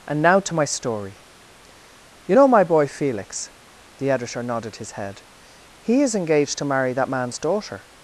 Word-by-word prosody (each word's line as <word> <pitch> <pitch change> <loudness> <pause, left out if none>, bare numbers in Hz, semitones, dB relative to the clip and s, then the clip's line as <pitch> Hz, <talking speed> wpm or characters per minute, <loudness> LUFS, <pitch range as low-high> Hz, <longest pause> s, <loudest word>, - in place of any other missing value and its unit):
"And 145 +1 -3
now 175 +4 +6
to 195 -3 -6
my 155 -3 +1
story. 110 -8 -5 1.1
You 185 - +2
know 275 +4 +9
my 230 -7 +7
boy, 160 -5 +3
Felix?" 135 -8 -6 0.5
The 135 0 -2
editor 120 -2 -3
nodded 115 -4 -7
his 115 -1 -13
head. 100 -2 -11 0.6
"He 240 +5 +1
is 265 -6 +1
engaged 155 -7 +1
to 150 - -5
marry 135 -2 0
that 130 -1 -1
man's 125 -2 -5
daughter." 200 +7 -4
140 Hz, 170 wpm, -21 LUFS, 120-170 Hz, 1.1 s, know